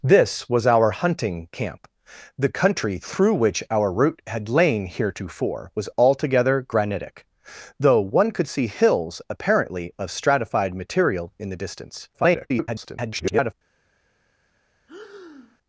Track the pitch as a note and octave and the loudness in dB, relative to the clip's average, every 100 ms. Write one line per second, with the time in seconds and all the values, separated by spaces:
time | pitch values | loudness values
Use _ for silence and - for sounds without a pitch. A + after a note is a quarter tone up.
0 | C3 F#3+ A#2 - - A#2+ A#2 A#2 A2 G2 | 6 6 6 -2 -2 2 4 6 4 2
1 | F3 E3 G#2+ F2 E2 - G#2 - - _ | -2 0 -4 -6 -10 -8 -8 -8 -20 _
2 | _ - - - C3+ - G3 G3+ A2 F2+ | _ -20 -20 -4 -4 0 0 0 -2 -4
3 | - - G3+ F#3 A2 E2+ - A2 G#2 F2+ | -6 2 2 4 2 0 -2 0 2 2
4 | D3 - - A2 G#2+ C3+ F3 A2 F#2+ - | 0 0 -8 -8 -2 2 2 2 -4 -2
5 | G#2+ - F2+ - A#2 B1 F2+ - G2+ - | -4 -2 -12 -4 -4 -4 -6 -8 -6 4
6 | B2 C#3 D3 B2+ B2 C3+ B2+ A2 G#2 G2 | 4 4 2 2 2 0 0 -2 0 -4
7 | C#2+ - _ _ - - - _ C#3 A#2+ | -8 -16 _ _ -20 -20 -20 _ 4 4
8 | G2 C3+ A3 G#3 D3 - A#2 - A3+ A2 | 2 2 2 -2 -4 -2 -4 2 2 2
9 | E2 - - - - G#3 - F2+ E2+ - | -2 -12 -12 -6 0 0 0 -6 -8 -8
10 | F#2+ - D3 C#3 A2+ A2+ G2 F#2 F2+ F#3 | -10 -2 0 0 0 -2 -2 -4 -4 0
11 | E3+ F#2 F2 _ G2+ F2+ F#2+ - - - | 0 0 -8 _ -10 -8 -10 -10 -16 -16
12 | - _ E3+ F3+ - B2 - A#2 - - | -20 _ 2 2 0 -4 -2 -8 -10 -10
13 | A#2 - - C#3 A#2+ - _ _ _ _ | -8 -4 0 0 0 -6 _ _ _ _
14 | _ _ _ _ _ _ _ _ _ F4 | _ _ _ _ _ _ _ _ _ -20
15 | G#4 G4+ F4 C#4+ A3+ A3+ | -20 -20 -20 -20 -20 _